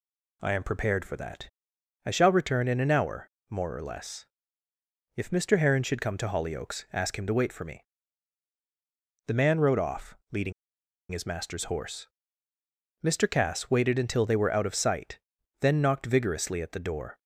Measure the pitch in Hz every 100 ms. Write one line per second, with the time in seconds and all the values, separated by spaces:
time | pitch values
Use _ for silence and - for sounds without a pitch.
0 | _ _ _ _ 98 98 - 98 110 98
1 | - 73 60 - - _ _ _ _ _
2 | - - 175 185 - 127 123 123 139 147
3 | 85 53 - _ _ 98 87 65 73 57
4 | - - - _ _ _ _ _ _ _
5 | _ - - 180 - 196 151 135 127 123
6 | - 95 110 95 82 76 - - - -
7 | 92 - 98 110 - - 82 62 _ _
8 | _ _ _ _ _ _ _ _ _ _
9 | _ _ - 117 143 160 143 120 78 -
10 | - - _ 104 95 92 _ _ _ _
11 | - 90 - 85 - 85 - 82 - -
12 | - _ _ _ _ _ _ _ _ _
13 | 156 - 107 - 87 - - 123 123 123
14 | 123 127 107 110 104 107 107 - 123 90
15 | - - _ _ _ _ 135 151 143 135
16 | 117 127 113 78 - 90 82 95 87 76
17 | 60 -